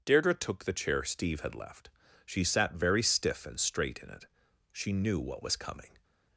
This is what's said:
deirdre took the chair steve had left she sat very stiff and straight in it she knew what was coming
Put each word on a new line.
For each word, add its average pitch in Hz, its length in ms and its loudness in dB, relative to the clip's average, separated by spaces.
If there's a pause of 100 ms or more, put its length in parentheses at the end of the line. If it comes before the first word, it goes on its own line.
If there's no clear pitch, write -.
deirdre 147 280 6
took - 320 -4
the 95 80 0
chair 71 300 0
steve 80 380 -2
had 58 140 -6
left - 340 -14 (360)
she - 180 0
sat 104 300 2
very 90 300 4
stiff - 420 0
and 64 140 -10
straight - 420 -2
in - 100 -14
it - 160 -16 (460)
she - 220 -2
knew 98 260 2
what 62 240 -6
was - 120 0
coming - 420 -12 (380)